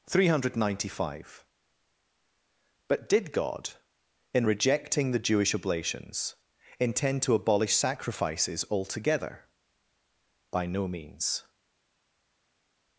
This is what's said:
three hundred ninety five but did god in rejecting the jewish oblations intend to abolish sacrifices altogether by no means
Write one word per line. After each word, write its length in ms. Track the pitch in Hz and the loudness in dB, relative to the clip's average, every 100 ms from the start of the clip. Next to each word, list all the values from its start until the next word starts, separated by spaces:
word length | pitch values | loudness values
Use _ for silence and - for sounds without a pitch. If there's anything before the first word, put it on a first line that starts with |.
| - | 0
three 200 | 180 185 | 2 4
hundred 280 | 156 123 | 2 0
ninety 500 | 117 107 98 98 - | 0 0 0 -6 -4
five 400 | 82 73 - - _ _ _ _ _ _ _ _ _ _ _ _ _ _ _ | -4 -4 -12 -20 _ _ _ _ _ _ _ _ _ _ _ _ _ _ _
but 200 | 143 - | -2 4
did 240 | 220 175 | 2 2
god 400 | 101 71 - - - _ _ _ _ _ | -2 -2 -6 -10 -14 _ _ _ _ _
in 140 | 127 110 | 2 2
rejecting 680 | 101 170 147 - - 135 | 4 2 2 0 -2 0
the 80 | 120 | 0
jewish 360 | - 107 101 104 | 2 4 4 0
oblations 800 | 95 85 - - - - - - _ _ - - | 0 -2 -2 -8 -10 -8 -8 -12 _ _ -20 -2
intend 440 | 123 110 135 135 | -2 0 0 0
to 100 | 127 | 2
abolish 420 | 110 113 104 107 | 4 4 4 4
sacrifices 920 | - 131 - - - 82 80 - 82 - | 2 0 -2 -6 -2 -2 -2 -4 -4 -2
altogether 760 | 101 95 113 113 151 - - _ _ _ _ _ _ _ _ _ _ _ | -2 -2 -2 -2 -2 -4 -12 _ _ _ _ _ _ _ _ _ _ _
by 140 | 90 87 | -4 -2
no 220 | 95 92 | -2 -4
means 580 | 90 76 78 - - - _ _ _ _ _ _ _ _ _ _ _ _ _ _ | -6 -10 -8 -6 -6 -10 _ _ _ _ _ _ _ _ _ _ _ _ _ _